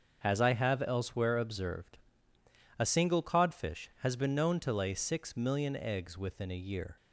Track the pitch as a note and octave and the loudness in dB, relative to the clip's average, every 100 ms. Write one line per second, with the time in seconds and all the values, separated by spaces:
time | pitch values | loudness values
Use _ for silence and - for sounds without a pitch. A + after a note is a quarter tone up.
0 | _ _ G#2 G2+ A#2+ A#2 B2+ C3 - B2 | _ _ 0 4 4 4 2 2 0 0
1 | A#2+ A#2+ A#2 A#2+ A2+ G2+ F#2 E2+ - - | -2 0 2 2 -2 -4 -4 -4 -10 -20
2 | _ _ _ _ _ _ - - A2+ E3+ | _ _ _ _ _ _ -20 -2 2 4
3 | F3 E3+ - E3+ F3 - D#2 D#2+ - - | 4 2 4 2 2 0 -6 -6 -14 -4
4 | C3 B2 C#3 C#3+ D#3+ F3 - G#2 F#2+ F#2+ | -4 0 0 2 2 0 0 0 0 -2
5 | - D#3+ - - A#2+ C#3+ C#3+ C#3 A#2 G2 | -2 -4 -4 -2 0 0 -2 -2 -2 -4
6 | F2 F#2 F#2+ - F#2+ F2+ F#2 F#2+ E2+ - | -4 -6 -8 -6 -6 -6 -4 -4 -6 -12
7 | _ | _